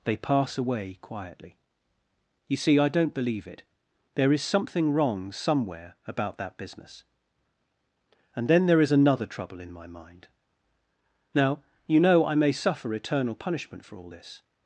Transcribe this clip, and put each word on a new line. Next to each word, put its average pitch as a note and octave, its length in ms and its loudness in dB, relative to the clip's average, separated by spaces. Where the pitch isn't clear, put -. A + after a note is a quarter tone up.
They A2 140 -2
pass C#3 400 0
away A2 440 -6
quietly. F2+ 560 -14
You C#3 100 -2
see C#3+ 220 4
I D3 100 2
don't D#3+ 240 0
believe A#2+ 340 -4
it. - 160 -18
There C#3 180 4
is C#3+ 80 0
something F3+ 500 0
wrong A2 400 0
somewhere F#2 640 -4
about G#2 320 -6
that F#2 200 -10
business. - 460 -16
And A#2+ 120 -4
then F3 180 4
there E3+ 160 6
is D3 100 4
another C#3 340 4
trouble F#2 340 -12
in F2+ 120 -14
my E2+ 160 -16
mind. E2+ 400 -20
Now, C#3+ 260 2
you D#3 120 4
know F3 260 6
I D3+ 100 -2
may D3 160 4
suffer C#3+ 420 -4
eternal A#2+ 420 -4
punishment D3 500 -8
for G2+ 140 -18
all F2+ 120 -16
this. - 360 -20